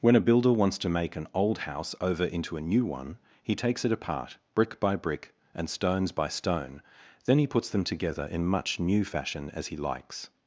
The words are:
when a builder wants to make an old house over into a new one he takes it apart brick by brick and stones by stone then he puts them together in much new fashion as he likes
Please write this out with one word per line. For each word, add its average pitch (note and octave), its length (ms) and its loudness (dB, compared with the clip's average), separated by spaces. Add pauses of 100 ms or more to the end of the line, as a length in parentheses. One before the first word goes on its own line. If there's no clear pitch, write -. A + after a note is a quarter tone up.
when A#2+ 140 8
a A#2 40 8
builder A#2 320 6
wants G2+ 280 2
to F#2+ 100 0
make E2+ 260 0
an D#2 160 -6
old G#2 280 0
house D#2 400 -6
over F2+ 240 0
into E2 320 -4
a D#2 60 -6
new G#2 240 2
one C#2 320 -8 (260)
he G#2+ 100 -2
takes B2 300 -2
it A#2 80 2
apart C#2+ 460 -6 (160)
brick A2 260 0
by G2+ 160 2
brick - 380 -6 (200)
and E2+ 140 -4
stones F#2 420 0
by D2+ 180 -2
stone C#2+ 520 -4 (460)
then C3+ 120 4
he D3 80 4
puts C3 240 0
them G2 140 0
together D#2 480 -4
in E2+ 160 0
much F#2 320 0
new F#2+ 260 2
fashion D2 500 -6
as E2 140 -6
he D#2 80 -8
likes C#2 540 -8 (160)